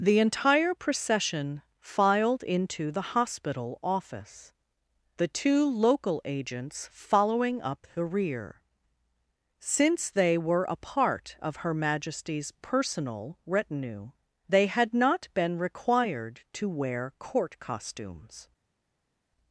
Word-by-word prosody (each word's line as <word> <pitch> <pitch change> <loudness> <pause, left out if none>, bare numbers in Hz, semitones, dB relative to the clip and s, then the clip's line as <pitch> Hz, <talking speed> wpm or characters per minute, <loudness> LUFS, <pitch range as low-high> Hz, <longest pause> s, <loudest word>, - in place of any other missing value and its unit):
The 205 +2 +6
entire 280 +10 +5
procession 180 - -1 0.2
filed 210 +5 +3
into 180 -3 -2
the 190 +5 -5
hospital 140 - -2
office, 170 - -5 0.7
the 175 +1 +1
two 285 +7 +3
local 225 - +2
agents 135 0 -7
following 230 +4 +2
up 135 -6 -6
the 170 - -2
rear. 170 - -4 1.0
Since 310 +4 +3
they 175 -4 +3
were 175 +2 +1
a - - -3
part 255 +6 -1
of 155 -1 -6
Her 165 -2 -3
Majesty's 150 0 -3
personal 160 - -3
retinue, 140 - -3 0.3
they 195 +1 +6
had 235 +3 +2
not 265 +9 +3
been 175 -2 0
required 180 - -1
to 210 -2 -3
wear 130 -5 -4
court - - -3
costumes. 85 - -10
180 Hz, 110 wpm, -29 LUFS, 145-225 Hz, 1.0 s, The